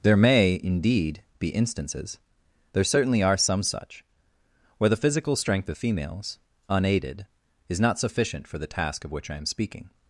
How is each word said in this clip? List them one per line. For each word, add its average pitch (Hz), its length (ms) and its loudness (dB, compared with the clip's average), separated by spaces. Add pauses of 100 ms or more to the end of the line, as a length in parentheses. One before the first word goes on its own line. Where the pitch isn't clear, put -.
There 104 140 6
may, 104 460 6
indeed, 90 600 0 (160)
be 85 100 -2
instances - 680 -4 (560)
there 98 120 2
certainly 127 380 2
are 95 140 4
some 95 260 0
such - 420 -8 (720)
where 107 120 2
the 185 80 4
physical 147 380 0
strength 98 340 -2
of - 80 -6
females, 90 640 -6 (300)
unaided, 95 580 0 (420)
is 90 120 -4
not 113 180 2
sufficient - 480 -4
for - 120 -10
the 73 80 -6
task - 400 -4
of 71 60 -10
which 73 180 -8
I 78 60 -8
am 76 100 -8
speaking. 90 420 -6 (220)